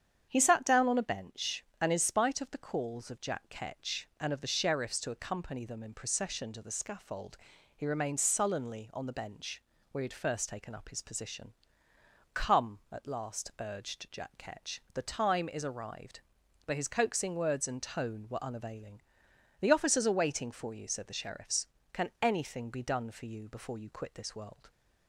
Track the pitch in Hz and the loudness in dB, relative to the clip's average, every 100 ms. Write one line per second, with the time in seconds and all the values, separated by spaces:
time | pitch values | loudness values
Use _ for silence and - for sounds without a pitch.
0 | _ _ _ 254 262 349 - 254 254 247 | _ _ _ 4 8 8 8 6 8 4
1 | 226 - 92 - - - _ _ 165 170 | 2 -4 -4 -6 -6 -6 _ _ 4 4
2 | - - 247 269 269 - - 160 117 120 | 4 4 4 2 -6 -8 -2 -2 -2 -6
3 | - 120 - 117 _ - - - - - | -8 -8 -4 -4 _ -8 -8 -6 -6 -6
4 | - _ 156 139 131 - 180 151 117 - | -8 _ -2 -2 0 2 4 2 0 -2
5 | - 117 - 180 170 131 117 113 110 110 | -4 -6 -4 -4 -2 -6 -6 -8 -10 -8
6 | 123 - 190 - 113 110 - - - 202 | -2 0 -2 -4 -6 -8 -6 -6 -6 -8
7 | - 98 98 - - - _ _ 147 151 | -8 -8 -8 -14 -20 -20 _ _ 0 2
8 | 147 143 - - 202 170 120 110 110 - | 0 2 2 4 2 2 -2 -8 -8 -6
9 | 131 123 110 101 - - _ _ _ 143 | -6 -6 -8 -8 -10 -10 _ _ _ -4
10 | 123 - 147 113 - 104 - 107 - - | -4 -2 -2 0 -2 -6 -8 -10 -8 -10
11 | - 107 107 - - - _ _ _ _ | -8 -8 -8 -10 -12 -18 _ _ _ _
12 | _ _ _ - - 180 117 101 _ - | _ _ _ -2 8 8 8 -8 _ -10
13 | - 127 107 - - - 110 101 - - | -6 -6 -4 -6 -8 -8 -6 -6 -8 -10
14 | - - - - - - - - _ - | -10 -10 -10 -12 -14 -12 -10 -10 _ -6
15 | - - 208 180 165 151 147 120 110 - | -4 2 4 4 2 -2 -4 -4 -8 -8
16 | - - _ _ _ _ - 147 139 - | -12 -16 _ _ _ _ -4 -2 0 2
17 | 233 - 190 170 165 139 135 127 - - | 4 2 0 2 2 2 0 -4 -4 -2
18 | 123 110 110 123 131 120 113 110 107 104 | -2 -4 -6 -4 -4 -6 -6 -8 -12 -18
19 | _ _ _ _ _ _ 202 311 320 262 | _ _ _ _ _ _ 6 6 6 4
20 | 220 190 160 - 120 - 117 110 101 - | 6 6 4 2 -6 -6 -8 -6 -6 -6
21 | 95 107 - - - - - _ _ - | -6 -8 -6 -10 -2 -2 -2 _ _ -2
22 | 175 _ 233 196 139 127 117 127 123 131 | -2 _ 2 2 -2 -6 -6 -6 0 -2
23 | 113 - 117 110 107 113 - 113 107 - | -2 -8 -10 -10 -10 -10 -8 -8 -8 -8
24 | - - 107 110 104 - - _ _ _ | -10 -8 -10 -8 -12 -14 -20 _ _ _